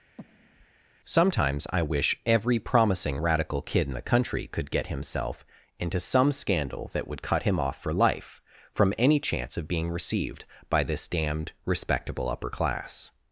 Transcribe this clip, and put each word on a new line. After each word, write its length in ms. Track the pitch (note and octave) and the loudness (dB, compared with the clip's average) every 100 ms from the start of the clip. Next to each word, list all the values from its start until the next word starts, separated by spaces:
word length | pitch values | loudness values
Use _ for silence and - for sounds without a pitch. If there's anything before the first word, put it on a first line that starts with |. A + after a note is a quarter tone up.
| _ - - _ _ _ - _ _ _ | _ -20 -20 _ _ _ -20 _ _ _
Sometimes 600 | - - F#3+ - C#2 C#2+ - | 2 4 4 4 2 0 -2
I 100 | F2+ | -2
wish 340 | D#2 D2 C#2+ - | 0 2 0 -2
every 340 | A2 A2+ A2+ A#2 | 0 2 2 0
promising 600 | - B2 A2 F#2 D#2 C#2 | 2 4 4 2 0 0
radical 440 | E2 D#2+ D#2 C#2+ | 2 2 0 -4
kid 260 | - F#2 C#2+ | 0 0 0
in 60 | |
the 80 | B1 | -4
country 460 | - B2 A#2+ B1 G#1 | 2 2 2 -4 -4
could 220 | - C#2+ | -6 -2
get 160 | D2 - | -4 -2
himself 580 | C#2 - C#2 A1+ - - - _ _ | -2 -2 -2 -4 -8 -14 -20 _ _
into 200 | E2+ F2+ | -4 0
some 320 | - B2+ C#3 | 2 4 4
scandal 600 | C#3+ - E2+ C2+ A#1 - | 2 0 0 0 -6 -4
that 140 | D2+ - | -6 -4
would 160 | C#2+ | -8
cut 220 | - E2 | -2 0
him 140 | G#2+ F2+ | 2 0
off 240 | C2+ - | 0 -2
for 120 | D#2+ | -4
life 480 | E2+ A2+ E2 - - _ - - | 0 0 0 -10 -20 _ -20 -10
from 240 | - F#2+ - | 2 2 4
any 200 | B2+ D3+ | 2 4
chance 380 | - C2+ B1 - | 0 -2 -4 -6
of 120 | D#2 | -2
being 220 | E2+ E2 | -2 -2
received 540 | E2+ - G#2+ C2 - - - - | -2 0 0 -2 -6 -16 -20 -2
by 160 | D#2+ | 0
this 240 | C#2+ D2 - | 0 -2 -2
damned 460 | E2 D#2 D2+ D#2 _ | -2 0 -2 -4 _
respectable 640 | - F2+ - C#2 - C2 B1 | -4 -2 0 -2 -2 -4 -4
upper 220 | A#1+ B1 | -4 -6
class!" 640 | - D#2 A1+ - - - _ _ | -2 -2 -2 -6 -6 -6 _ _